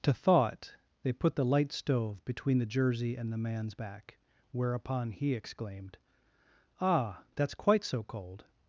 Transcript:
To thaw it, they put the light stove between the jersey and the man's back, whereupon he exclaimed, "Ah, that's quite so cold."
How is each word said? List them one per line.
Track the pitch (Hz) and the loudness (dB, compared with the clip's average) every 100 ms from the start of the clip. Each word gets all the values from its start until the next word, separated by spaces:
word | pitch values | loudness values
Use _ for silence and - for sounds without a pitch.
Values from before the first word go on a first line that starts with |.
To | - | 2
thaw | 131 - 175 113 | 2 6 6 4
it, | 117 - - _ _ | -2 -16 -20 _ _
they | 131 | -4
put | 123 165 | 2 2
the | - | 2
light | 123 143 147 | 2 2 2
stove | - - 127 110 101 | -4 0 0 0 -6
between | - 120 143 127 | -8 -4 2 2
the | |
jersey | 113 127 131 117 117 | 2 2 2 2 -4
and | 123 113 | -4 -4
the | 113 | -4
man's | 113 113 110 | -2 -2 -4
back, | - 107 101 - _ _ _ _ | -6 -10 -10 -18 _ _ _ _
whereupon | 123 123 120 - 131 117 | -2 0 -2 -2 -2 -2
he | 98 143 | -2 -2
exclaimed, | 120 - - 107 98 95 - _ _ _ _ _ _ _ _ | -2 -6 -8 -8 -8 -12 -16 _ _ _ _ _ _ _ _
"Ah, | 185 160 113 92 - - | 2 2 0 -8 -12 -2
that's | 143 | -2
quite | - - 214 | 2 4 4
so | - 123 | 2 -6
cold." | 107 107 90 98 - _ | -4 -10 -10 -14 -18 _